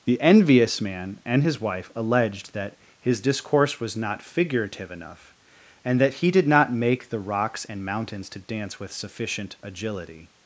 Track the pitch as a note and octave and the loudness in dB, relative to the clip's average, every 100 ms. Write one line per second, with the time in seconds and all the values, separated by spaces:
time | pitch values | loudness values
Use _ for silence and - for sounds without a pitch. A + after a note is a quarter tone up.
0 | - A#2+ D3 G#3+ E3+ B2+ A2+ - G#2 F#2 | 0 2 8 8 8 6 6 0 -6 -6
1 | F#2 G2 - B2+ D#3+ A#2+ G#2+ F#2 F2 A2+ | -10 -10 0 0 2 -2 -4 -6 -8 -6
2 | A2+ B2 A2 G2 - G#2 G2+ - _ _ | 0 2 2 -4 -12 -10 -10 -12 _ _
3 | A#2+ A2+ A#2 C3 - D3 C#3+ - A2+ A2 | -2 0 -2 -4 0 2 2 -2 -8 -6
4 | A2 G#2+ - - E3+ B2+ G#2+ - F#2 F2 | -6 -6 -6 -4 -2 -2 -4 -8 -12 -12
5 | D#2+ E2+ - _ _ _ - _ B2 B2+ | -16 -20 -20 _ _ _ -20 _ -2 2
6 | C3+ C3 F3 F#3 D3 D3 B2+ A#2+ A#2+ B2+ | 2 2 2 4 6 4 4 0 0 0
7 | - A2 F#2+ G2+ A2 - - G2+ G2 G#2+ | -2 -8 -4 -2 -2 -6 -10 -8 -6 -6
8 | G#2+ G2+ F#2 G2+ F#2 A2 G2+ - G2 - | -6 -10 -12 -16 -10 -8 -8 -12 -12 -12
9 | G2+ - A2+ - G2 - G#2 F2+ G#2+ G2 | -14 -10 -8 -8 -10 -14 -16 -8 -8 -8
10 | E2 D#2+ E2+ _ | -10 -18 -20 _